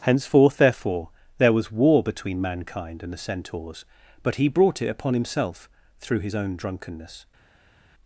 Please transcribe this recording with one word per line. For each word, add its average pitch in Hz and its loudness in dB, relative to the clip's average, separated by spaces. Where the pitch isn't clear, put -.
Henceforth, 135 4
therefore, 101 0
there 120 6
was 110 0
war 127 4
between 95 -6
mankind 87 -8
and 87 -10
the 87 -12
centaurs, 85 -10
but 123 0
he 139 0
brought 170 2
it 117 -2
upon 127 -4
himself 117 -4
through 113 -4
his 98 -6
own 98 -4
drunkenness. 87 -12